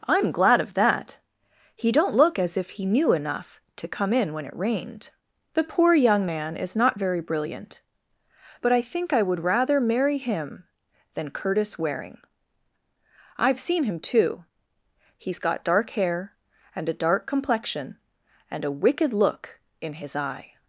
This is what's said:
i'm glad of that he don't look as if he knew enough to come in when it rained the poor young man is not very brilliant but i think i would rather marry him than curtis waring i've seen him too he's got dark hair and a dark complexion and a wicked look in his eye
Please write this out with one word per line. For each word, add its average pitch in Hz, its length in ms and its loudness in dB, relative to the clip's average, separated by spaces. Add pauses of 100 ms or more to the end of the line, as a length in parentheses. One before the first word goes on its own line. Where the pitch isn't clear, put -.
i'm 302 240 2
glad 208 300 4
of - 120 -8
that 196 460 0 (560)
he 233 160 0
don't 320 240 2
look 320 240 4
as 180 180 0
if 185 140 -4
he 190 140 -8
knew 233 280 2
enough 147 480 -6 (140)
to - 120 -8
come 196 260 -2
in 202 200 0
when 156 120 -8
it - 100 -14
rained - 560 -6 (420)
the 330 100 2
poor 339 300 4
young 214 340 4
man 160 300 -4
is - 200 -4
not 226 240 2
very 180 220 0
brilliant 151 600 -6 (800)
but 247 120 4
i 247 80 4
think 349 320 -4
i 233 100 4
would 180 180 0
rather 254 400 2
marry 262 380 2
him 160 480 -6 (480)
than 151 160 -6
curtis 208 480 -2
waring 143 420 -6 (1160)
i've 262 200 2
seen 339 260 2
him 180 140 -2
too 180 460 0 (720)
he's - 220 -6
got - 260 -4
dark 190 260 2
hair 180 440 -4 (420)
and 165 140 -4
a - 120 -6
dark 175 240 2
complexion 226 720 -2 (540)
and 156 140 -6
a 143 100 -2
wicked 247 380 2
look - 480 0 (200)
in 156 140 -8
his 147 220 -6
eye 143 380 -6 (140)